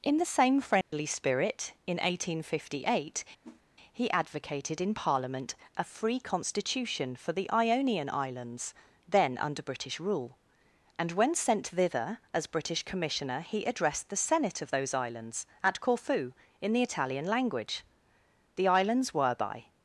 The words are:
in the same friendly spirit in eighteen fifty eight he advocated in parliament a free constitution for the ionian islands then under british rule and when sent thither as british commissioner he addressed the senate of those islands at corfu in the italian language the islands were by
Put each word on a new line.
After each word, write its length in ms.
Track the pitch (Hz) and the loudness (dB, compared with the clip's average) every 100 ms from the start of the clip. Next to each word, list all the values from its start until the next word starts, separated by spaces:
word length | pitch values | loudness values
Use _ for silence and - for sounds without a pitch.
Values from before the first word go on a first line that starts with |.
in 140 | 285 302 | 2 2
the 80 | |
same 360 | 349 - 254 269 | 2 4 6 4
friendly 440 | - 196 - 151 | 4 2 2 -4
spirit 680 | 151 - 139 127 160 - - - | -4 0 2 2 0 -2 -10 -10
in 140 | - 175 | -6 -2
eighteen 420 | 180 180 - 160 | 0 -2 -4 -4
fifty 380 | - 160 - 143 | -2 -4 -4 -4
eight 440 | - 226 147 - - - - - _ - - | 0 0 -2 -8 -10 -18 -20 -20 _ -20 -18
he 220 | - 240 | -4 0
advocated 720 | 170 156 151 - 143 - 156 | 0 0 -6 -6 -6 -4 -2
in 120 | 185 | -2
parliament 640 | 214 170 135 127 131 135 - - - | 0 2 2 0 -6 -8 -12 -8 -6
a 80 | 170 | -6
free 340 | - 220 254 | -2 -2 -2
constitution 960 | - 180 - - - 254 240 - 131 123 | -2 -4 -2 -4 -2 -4 -4 -4 -4 -4
for 160 | - | -4
the 180 | 165 196 | -4 0
ionian 600 | 226 226 247 269 196 139 | 2 4 4 4 2 0
islands 640 | 143 135 123 120 120 - - - _ - | -2 -2 -6 -10 -10 -10 -12 -20 _ 2
then 300 | 202 147 127 | 4 4 2
under 240 | 147 147 | -2 -2
british 400 | 151 127 135 - | -6 -8 -8 -4
rule 400 | 175 185 120 - _ _ _ _ _ - | -2 -2 -4 -12 _ _ _ _ _ -4
and 140 | 170 | -2
when 240 | 175 254 339 | 2 2 2
sent 320 | - 214 - | 2 0 0
thither 500 | 170 180 127 123 226 _ | 2 2 2 -2 -6 _
as 140 | 165 156 | -4 -2
british 340 | 160 - 170 | -4 -2 -4
commissioner 580 | - 190 156 - 139 131 | -4 -4 -2 -2 -2 -4
he 240 | 165 214 | -4 -2
addressed 460 | - - 156 - - | -2 0 0 0 -6
the 120 | - | -4
senate 380 | - 330 226 - | 2 2 2 -4
of 100 | 147 | -2
those 240 | 135 135 | -2 0
islands 500 | 131 120 117 113 - - - | -2 -2 -6 -8 -10 -12 0
at 160 | 190 185 | 0 2
corfu 540 | - 240 - 247 127 - - _ | 0 0 2 0 -2 -8 -20 _
in 140 | 208 | 0
the 100 | 233 | 2
italian 440 | 247 - 131 135 165 | 2 0 -2 -2 0
language 580 | 233 247 127 107 - - _ _ _ _ _ _ | 0 0 -2 -4 -8 -10 _ _ _ _ _ _
the 120 | - 185 | 0 4
islands 460 | 185 196 240 254 | 6 6 2 2
were 220 | 160 131 | 2 2
by 320 | 120 104 113 - _ | 2 -2 -4 -14 _